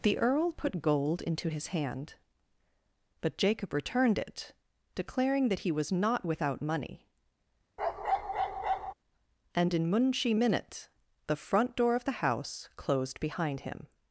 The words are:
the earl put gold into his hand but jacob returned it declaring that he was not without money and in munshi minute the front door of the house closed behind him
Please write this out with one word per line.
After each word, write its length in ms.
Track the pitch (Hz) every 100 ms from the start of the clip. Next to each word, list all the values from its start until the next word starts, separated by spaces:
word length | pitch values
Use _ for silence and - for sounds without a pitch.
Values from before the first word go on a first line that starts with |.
the 160 | 208 -
earl 340 | 240 285 339
put 320 | - 294 170
gold 400 | 156 147 143 175
into 280 | - 160 170
his 180 | 156 -
hand 460 | 170 139 127 151 - _ _ _ _ _ _ _ _ _ _
but 160 | 160 -
jacob 380 | 196 220 202
returned 440 | 147 - 247 254 196
it 360 | - - - _ _ _ _ -
declaring 540 | 180 - 262 277 254
that 180 | 190 190
he 40 |
was 200 | 151 151
not 320 | 180 214 240
without 380 | 165 156 147 131
money 480 | 151 156 - - _ _ _ _ _ _ _ - 679 - - - - 784 762 762 - 762 762 - _ _ _ _ _
and 180 | - 175
in 160 | 165 165
munshi 460 | 208 262 254 247
minute 560 | 220 240 170 - - - _ _ _ -
the 80 |
front 400 | 151 - 196 247
door 200 | - 240
of 100 | 240
the 200 | 277 233
house 440 | 139 120 - - -
closed 440 | - - 135 131 -
behind 400 | 151 - 156 139
him 280 | - - - _ _